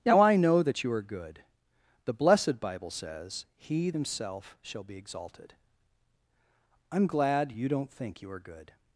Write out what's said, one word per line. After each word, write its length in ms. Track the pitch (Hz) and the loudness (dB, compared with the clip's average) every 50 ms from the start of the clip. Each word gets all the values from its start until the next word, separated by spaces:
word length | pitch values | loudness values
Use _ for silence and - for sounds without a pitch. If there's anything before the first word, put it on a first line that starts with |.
| _ | _
"Now 140 | 156 170 196 | 6 6 8
I 160 | 208 214 214 | 8 8 6
know 280 | 190 170 165 165 175 165 | 6 6 6 6 4 4
that 200 | 143 127 - - | 2 -2 -2 -4
you 80 | 123 | -4
are 100 | 117 110 | -4 -4
good. 420 | 104 104 110 92 85 80 78 - _ _ _ _ _ _ _ _ _ _ _ _ _ | -4 -8 -10 -10 -10 -12 -14 -18 _ _ _ _ _ _ _ _ _ _ _ _ _
The 80 | - 117 | -6 -4
blessed 460 | - 143 170 202 202 - 160 131 113 | 2 6 6 6 6 4 -2 -2 -2
Bible 300 | - 95 92 90 92 85 | -4 -8 -6 -8 -10 -12
says, 560 | - - - 80 80 78 85 95 - - - _ _ | -12 -10 -10 -10 -10 -12 -12 -12 -14 -14 -16 _ _
'He 340 | _ - - 156 160 170 180 | _ -8 -4 -4 -2 -2 -2
himself 680 | 160 156 143 - - - 113 98 95 98 - - - _ | -2 -4 -6 -6 -6 -8 -8 -8 -8 -10 -14 -16 -20 _
shall 220 | _ - - 110 95 | _ -14 -14 -12 -12
be 120 | 101 98 | -12 -14
exalted.' 580 | 95 98 - - 87 87 85 - - - - _ _ _ _ _ _ _ _ _ _ _ _ _ _ _ _ _ _ _ _ _ _ _ _ _ _ _ _ | -16 -14 -14 -12 -12 -12 -12 -16 -20 -20 -20 _ _ _ _ _ _ _ _ _ _ _ _ _ _ _ _ _ _ _ _ _ _ _ _ _ _ _ _
I'm 160 | - 190 202 | 0 0 0
glad 440 | 170 - 147 139 139 143 143 147 139 | 2 2 0 2 2 2 0 -2 -2
you 200 | 117 110 123 135 | -4 -6 -2 -2
don't 200 | 147 139 139 131 | -2 -2 -4 -6
think 300 | - - 131 107 85 - | -10 -10 -10 -10 -10 -12
you 100 | - 98 | -14 -14
are 100 | 95 92 | -14 -14
good." 340 | 92 92 82 80 80 - _ _ _ _ _ | -14 -16 -18 -18 -20 -20 _ _ _ _ _